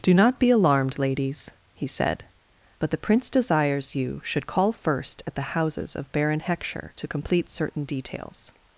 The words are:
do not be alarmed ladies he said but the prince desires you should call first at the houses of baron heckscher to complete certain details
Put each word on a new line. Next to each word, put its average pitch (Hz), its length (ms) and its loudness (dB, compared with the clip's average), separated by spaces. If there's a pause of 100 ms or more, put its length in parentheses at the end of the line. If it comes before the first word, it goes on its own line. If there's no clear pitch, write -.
do 180 120 6
not 214 260 6
be 240 100 4
alarmed 143 480 4
ladies 135 540 -2 (220)
he - 120 -6
said - 400 -4 (540)
but 156 140 0
the 156 60 0
prince - 320 0
desires 151 680 2
you 139 280 -2
should - 240 -4
call 196 240 2
first - 560 -4
at - 80 -10
the 143 60 -4
houses - 540 -4
of - 180 -8
baron 151 260 2
heckscher - 560 -6
to - 120 -6
complete 165 420 0
certain - 340 -4
details - 680 -8 (240)